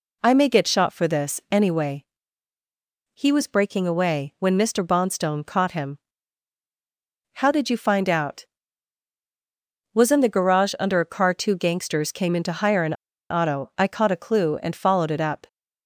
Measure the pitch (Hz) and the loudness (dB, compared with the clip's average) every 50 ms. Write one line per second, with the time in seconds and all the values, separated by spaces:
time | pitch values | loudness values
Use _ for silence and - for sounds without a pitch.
0 | _ _ _ _ - 233 262 269 285 269 - 208 175 - - 196 185 - - - | _ _ _ _ 2 4 4 6 4 4 4 2 2 2 0 0 0 0 0 -2
1 | 175 160 165 147 143 143 - - _ _ 196 208 208 185 165 160 151 143 139 143 | -2 0 0 -2 -2 -4 -8 -10 _ _ 2 2 2 2 0 0 -2 -4 -6 -10
2 | _ _ _ _ _ _ _ _ _ _ _ _ _ _ _ _ _ _ _ _ | _ _ _ _ _ _ _ _ _ _ _ _ _ _ _ _ _ _ _ _
3 | _ _ _ _ - 285 285 294 269 - - 202 202 - - 202 180 175 165 170 | _ _ _ _ 0 2 2 2 0 0 0 0 0 0 -2 -2 -2 0 0 0
4 | 185 175 160 143 139 139 _ _ 190 190 185 190 214 226 - - 180 170 185 175 | 0 0 0 -2 -4 -8 _ _ 0 0 2 2 2 0 0 -4 -2 0 0 0
5 | 185 190 - - - 156 151 147 147 - - 196 185 180 - 170 139 139 143 _ | 0 -2 -4 -4 -4 -4 -4 -6 -8 -4 -2 -2 -2 -2 -4 -6 -8 -8 -10 _
6 | _ _ _ _ _ _ _ _ _ _ _ _ _ _ _ _ _ _ _ _ | _ _ _ _ _ _ _ _ _ _ _ _ _ _ _ _ _ _ _ _
7 | _ _ _ _ _ _ _ - 262 277 294 302 247 - 240 214 - 220 202 196 | _ _ _ _ _ _ _ 0 0 2 2 2 0 -2 -4 -2 0 0 0 2
8 | 190 185 170 160 147 139 - - - _ _ _ _ _ _ _ _ _ _ _ | 0 0 0 -2 -2 -4 -8 -14 -20 _ _ _ _ _ _ _ _ _ _ _
9 | _ _ _ _ _ _ _ _ _ _ _ _ _ _ _ _ _ _ _ 220 | _ _ _ _ _ _ _ _ _ _ _ _ _ _ _ _ _ _ _ 2
10 | 240 226 285 294 262 226 - 196 180 185 185 185 196 196 - - - 196 190 175 | 4 4 4 2 2 2 2 0 2 2 2 2 2 0 -2 -4 -4 -2 0 -2
11 | 165 _ - - 196 180 180 - - 214 202 170 - 175 170 180 - - - 151 | -2 _ -2 0 0 0 0 -2 -2 -2 -2 0 0 -2 -2 -2 -4 -4 -4 -4
12 | 151 - - - 190 170 175 175 165 - 160 - 214 208 214 185 165 156 160 _ | -4 -4 -4 -4 -2 0 0 -2 -2 -4 -6 -2 0 0 0 0 0 -2 -4 _
13 | _ _ _ _ _ _ 170 170 170 160 143 139 135 - _ - 190 196 - - | _ _ _ _ _ _ -2 -2 0 0 -2 -4 -6 -8 _ -2 -2 -2 0 -2
14 | 220 208 185 - - - 226 214 175 156 151 - - 165 165 - - 190 190 185 | 0 0 0 -4 -2 -2 0 0 2 0 -2 -4 -6 -8 -8 -2 0 0 2 2
15 | 160 151 151 156 156 151 147 _ - _ _ _ _ _ _ _ _ | 0 -2 -2 -2 -2 -4 -4 _ -12 _ _ _ _ _ _ _ _